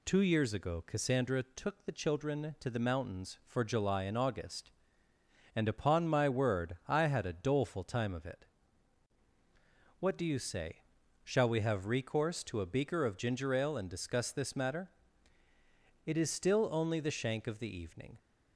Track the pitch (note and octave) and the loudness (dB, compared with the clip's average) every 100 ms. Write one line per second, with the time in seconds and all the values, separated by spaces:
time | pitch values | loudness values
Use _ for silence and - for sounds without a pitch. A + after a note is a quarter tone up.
0 | - F#3 G3 D#3+ C3 G#2 F2+ E2+ - G#2+ | 4 4 6 4 2 0 -4 -6 -4 -4
1 | - B2+ B2 C3 B2+ - G3+ - - D#3+ | 2 2 2 -2 -4 -6 -8 -6 -10 -4
2 | E3 D3 D3+ D3 D3+ D3 B2+ A#2 A#2+ C3 | -2 0 -2 -4 -6 -6 -4 0 2 2
3 | A2 F#2 F#2+ - - - A2+ A#2 G2+ G2 | -2 -6 -8 -12 -6 -2 0 2 2 0
4 | F#2+ A2+ C3 F#2 E2+ - - _ _ _ | 0 0 0 -2 -10 -12 -14 _ _ _
5 | _ _ _ _ - A2+ A2 - C#3+ D#3+ | _ _ _ _ -8 -2 0 2 4 4
6 | E3+ D3 C#3+ B2+ C3+ F#2 E2 F2 - C#3+ | 4 4 4 4 2 2 -2 -8 -2 2
7 | D#3+ C3+ F#2 E2+ C3+ C#3+ A#2+ G2 F2 B2 | 2 2 -2 -2 2 2 2 -4 -4 -2
8 | G#2+ E2+ E2 - - _ _ _ _ _ | -2 -4 -8 -14 -20 _ _ _ _ _
9 | _ _ _ _ _ _ _ _ _ _ | _ _ _ _ _ _ _ _ _ _
10 | F#3 F#3 E3+ C3+ - G2 D#2+ - _ _ | -2 0 0 0 -2 -4 -6 -10 _ _
11 | _ _ - C3+ B2 A2+ A2 G2+ G2 B2+ | _ _ -2 4 4 4 2 0 0 -2
12 | - D3+ D#3 F3 - A2 F#2 C3 C#3+ F3 | 0 0 0 -2 -4 -4 0 -2 0 0
13 | B2+ F#2+ A#2+ B2+ C3+ C3 C#3+ C#3 F#2 F#2 | 0 0 -2 -2 0 2 0 -2 -6 -8
14 | - B2 A#2 - C3+ C#3 C3 D#3+ F#3 _ | -2 -2 -2 -4 -4 -2 -2 -2 -8 _
15 | _ _ _ _ _ _ _ _ _ _ | _ _ _ _ _ _ _ _ _ _
16 | - D#3 D#3 - F3+ G#3+ A3 D#3 D#3+ E3 | -4 0 0 2 4 4 2 0 0 0
17 | D3 - A#2 A2 A#2+ G#2+ A2+ F#2+ D#2+ - | -2 -2 0 0 -4 -6 -6 -6 -10 -12
18 | - A#2 _ _ _ | -16 -18 _ _ _